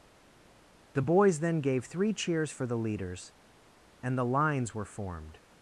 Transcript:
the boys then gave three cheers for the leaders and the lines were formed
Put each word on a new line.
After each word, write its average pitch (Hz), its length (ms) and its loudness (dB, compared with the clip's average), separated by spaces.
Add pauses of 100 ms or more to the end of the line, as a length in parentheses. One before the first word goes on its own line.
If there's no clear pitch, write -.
(920)
the 139 80 0
boys 170 400 6
then 165 220 2
gave 131 240 2
three 196 300 -2
cheers 160 380 -2
for 131 140 -4
the 120 120 -2
leaders 98 560 -4 (680)
and 127 160 -2
the 127 60 0
lines 135 500 2
were 107 120 -4
formed 82 540 -10 (220)